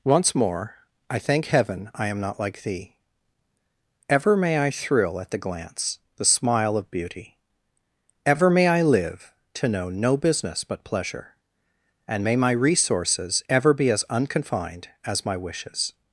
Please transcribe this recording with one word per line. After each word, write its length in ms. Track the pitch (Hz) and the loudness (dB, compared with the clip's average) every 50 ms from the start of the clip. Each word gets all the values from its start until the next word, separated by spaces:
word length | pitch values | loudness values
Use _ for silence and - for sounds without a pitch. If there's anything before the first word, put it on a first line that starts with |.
| _ | _
Once 300 | 135 139 170 185 - - | 4 4 4 4 2 2
more, 440 | 135 117 95 87 87 98 113 - _ _ _ _ _ _ _ | 2 0 0 0 -4 -6 -8 -12 _ _ _ _ _ _ _
I 80 | 123 117 | -6 -4
thank 280 | - - 143 156 156 | 0 0 0 0 0
heaven 440 | - - 139 110 - 120 92 98 107 - | 2 2 2 4 2 -4 -10 -10 -14 -8
I 140 | - 110 | -6 -4
am 120 | 104 104 101 | -4 -2 -4
not 200 | 101 98 104 - | -4 -6 -4 -4
like 240 | 104 101 - - - | -6 -6 -6 -6 -8
thee. 340 | 113 95 87 95 - _ _ _ _ _ _ _ _ _ _ _ _ _ _ _ _ _ _ _ _ _ _ _ - | -6 -6 -6 -8 -14 _ _ _ _ _ _ _ _ _ _ _ _ _ _ _ _ _ _ _ _ _ _ _ 0
Ever 260 | 139 139 - 208 208 | 0 2 4 2 2
may 240 | 196 185 170 160 151 | 4 2 2 2 0
I 120 | 143 139 | 0 -2
thrill 480 | 131 - - - 143 120 98 85 90 90 | -2 -6 -2 0 2 2 2 2 -2 -6
at 100 | 92 _ | -6 _
the 80 | - | -6
glance, 640 | 104 101 95 87 82 82 85 - - - - - _ _ _ _ | -6 -4 -6 -6 -6 -10 -10 -8 -6 -6 -6 -6 _ _ _ _
the 80 | - 104 | -2 2
smile 500 | - - - - 120 120 113 107 107 107 | 2 2 2 2 0 2 2 2 0 0
of 140 | 107 98 _ | -2 -4 _
beauty! 480 | - 87 85 85 - 92 - - _ _ _ _ _ _ _ _ _ _ _ _ _ _ _ _ _ _ _ | -8 -8 -6 -6 -10 -12 -14 -16 _ _ _ _ _ _ _ _ _ _ _ _ _ _ _ _ _ _ _
Ever 240 | 143 147 151 180 185 | 0 4 4 4 4
may 160 | 175 180 180 | 6 6 4
I 140 | 175 170 170 | 4 4 4
live, 500 | 165 156 127 98 85 80 87 - - - _ _ _ _ _ | 4 6 4 4 2 -2 -8 -10 -18 -20 _ _ _ _ _
to 160 | - - 123 | -2 -2 0
know 220 | 104 92 90 90 | 0 -2 -2 -4
no 260 | 92 95 110 123 139 | -4 0 2 2 2
business 460 | 139 - 165 151 - - 90 76 - - | 2 2 0 0 0 -2 -4 -6 -6 -6
but 200 | - 104 - _ | -6 -8 -8 _
pleasure; 520 | - - 95 90 - - - - - _ _ _ _ _ _ _ _ _ _ _ _ _ _ _ | -4 -4 -2 -2 -4 -8 -10 -14 -18 _ _ _ _ _ _ _ _ _ _ _ _ _ _ _
and 180 | - 110 101 101 | -6 -4 -2 0
may 140 | 110 120 | 0 2
my 140 | 127 127 123 | 2 2 2
resources 920 | 123 120 131 147 175 - - - 117 90 85 - - - 90 87 - - - - | 2 2 2 2 2 2 0 0 0 -2 0 -2 -4 -4 -4 -6 -6 -6 -2 0
ever 240 | 131 131 127 151 147 | 0 4 4 4 2
be 180 | 131 143 127 | 4 2 2
as 140 | 107 101 - - | 2 0 -2 -2
unconfined 800 | 113 117 135 135 - 160 143 - 127 101 85 82 85 87 - - _ _ - | -2 -2 -2 -2 -2 -6 -4 -2 -4 -4 -4 -6 -10 -14 -18 -20 _ _ -8
as 220 | - 101 - - | -6 -6 -4 -4
my 100 | 107 95 | -4 -6
wishes! 560 | 90 92 87 82 - - - - - - - _ _ _ _ | -4 -6 -10 -10 -12 -14 -12 -8 -8 -8 -8 _ _ _ _